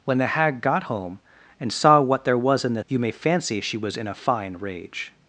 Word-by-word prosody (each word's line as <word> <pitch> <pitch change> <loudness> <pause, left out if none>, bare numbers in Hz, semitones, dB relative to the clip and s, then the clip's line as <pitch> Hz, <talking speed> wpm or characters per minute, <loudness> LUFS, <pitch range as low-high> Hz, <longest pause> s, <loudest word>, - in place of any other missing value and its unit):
When 130 -2 0
the 130 0 +2
hag 155 -5 +1
got 185 - 0
home 95 - -8 0.4
and - - -5
saw 150 -1 +7
what 135 -1 +1
there 125 -2 +2
was 130 +2 +2
in 125 -2 -1
the 110 -2 -5
you 130 - -2
may 120 -2 -1
fancy 155 - -1
she 115 +3 -4
was 105 -2 -6
in 115 -2 -7
a 100 - -7
fine 95 -5 -3
rage. 95 -3 -9
120 Hz, 240 wpm, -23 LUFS, 105-135 Hz, 0.4 s, saw